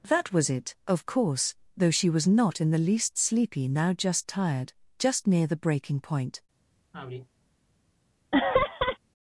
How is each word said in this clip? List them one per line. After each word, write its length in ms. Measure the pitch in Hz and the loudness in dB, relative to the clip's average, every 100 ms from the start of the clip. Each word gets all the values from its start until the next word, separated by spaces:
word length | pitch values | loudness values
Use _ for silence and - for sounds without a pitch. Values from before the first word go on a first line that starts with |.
That 300 | - 330 339 | 0 -2 2
was 160 | 175 143 | 0 0
it, 260 | 127 - - - | -2 -6 -14 -4
of 200 | 180 | -4
course, 500 | - 262 202 131 - - - - | -2 0 0 0 -4 -8 -20 0
though 140 | 175 | 0
she 200 | 160 180 | 2 2
was 180 | 160 156 | 2 4
not 320 | 214 220 - | 4 2 0
in 100 | 156 | 0
the 80 | 160 | 2
least 380 | 165 220 - - | 2 0 -2 -4
sleepy 500 | - 233 233 - 131 | -2 0 0 -2 -2
now 280 | 143 175 | 0 0
just 340 | 180 190 170 - | 0 -2 -2 -4
tired, 460 | 196 185 135 131 _ - _ | -4 -2 -2 -6 _ -20 _
just 280 | 254 - - | -2 0 2
near 200 | 175 160 | 2 2
the 100 | 160 | 0
breaking 440 | 165 147 - 143 | 0 0 -2 -6
point. 420 | - 147 131 - _ _ _ _ _ 151 131 127 - _ _ _ _ _ _ _ _ _ _ 269 - 523 571 - 494 - _ _ | -2 -4 -4 -10 _ _ _ _ _ -16 -14 -14 -16 _ _ _ _ _ _ _ _ _ _ 0 4 2 2 -2 -6 -6 _ _